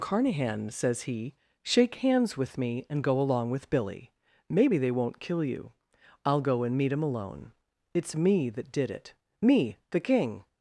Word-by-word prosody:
Carnehan,' 130 Hz, -, -1 dB
says 120 Hz, 0 st, -1 dB
he, 120 Hz, +2 st, -7 dB, 0.3 s
'shake 245 Hz, -1 st, +4 dB
hands 255 Hz, -3 st, +2 dB
with 135 Hz, -2 st, -4 dB
me 125 Hz, 0 st, -3 dB
and 145 Hz, -2 st, -3 dB
go 135 Hz, -1 st, +2 dB
along 125 Hz, -4 st, +1 dB
with 135 Hz, +1 st, -6 dB
Billy. 120 Hz, -4 st, -3 dB, 0.4 s
Maybe 225 Hz, -, +5 dB
they 130 Hz, -2 st, +1 dB
won't 125 Hz, -1 st, -2 dB
kill 170 Hz, -3 st, -2 dB
you. 130 Hz, -, -6 dB, 0.5 s
I'll 140 Hz, +1 st, +3 dB
go 130 Hz, -3 st, +1 dB
and 120 Hz, +2 st, -1 dB
meet 135 Hz, 0 st, +1 dB
'em 150 Hz, +3 st, 0 dB
alone. 95 Hz, -, -6 dB, 0.4 s
It's 175 Hz, -2 st, -2 dB
me 175 Hz, -4 st, +3 dB
that 125 Hz, -, -10 dB
did 135 Hz, -2 st, -1 dB
it. -, -, -12 dB, 0.3 s
Me, 240 Hz, +1 st, +5 dB
the 175 Hz, -, +1 dB
King! 260 Hz, 0 st, +1 dB
135 Hz, 175 wpm, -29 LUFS, 120-175 Hz, 0.5 s, Maybe